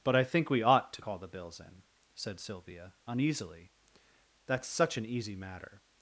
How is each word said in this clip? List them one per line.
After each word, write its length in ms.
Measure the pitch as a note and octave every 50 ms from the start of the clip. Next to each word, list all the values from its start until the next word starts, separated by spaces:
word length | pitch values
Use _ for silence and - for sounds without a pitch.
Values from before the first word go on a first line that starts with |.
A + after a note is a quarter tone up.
| _
"But 120 | C3+ B2+
I 80 | C3 B2+
think 260 | B2+ - E3+ D#3 -
we 140 | C#3 A#2+ A2
ought 300 | A#2+ C3 B2 - - -
to 80 |
call 200 | - - A2 G2+
the 100 | F2 F#2+
bills 320 | F2 F#2 F#2 F2 E2+ E2 -
in," 220 | E2+ F2 F2+ F#2 _ _ _ _ _ _ _
said 260 | - - A2+ G2 F2+
Sylvia, 540 | - - G#2 F2+ - - F2+ E2+ F2 F#2 - _ _
uneasily. 640 | - A#2+ B2 C#3 D#3 D3+ - G#2+ E2 D#2+ E2+ F2 - _ _ _ _ _ - _ _ _ _ _ _ _ _ _
"That's 220 | - C3 B2+ -
such 300 | - - - E3+ E3 -
an 80 | B2 A2
easy 300 | A2 B2 A#2+ A2 G#2+ G2+
matter. 460 | F#2+ F#2+ F#2+ F#2 F#2 - - - G2 _ _ _ _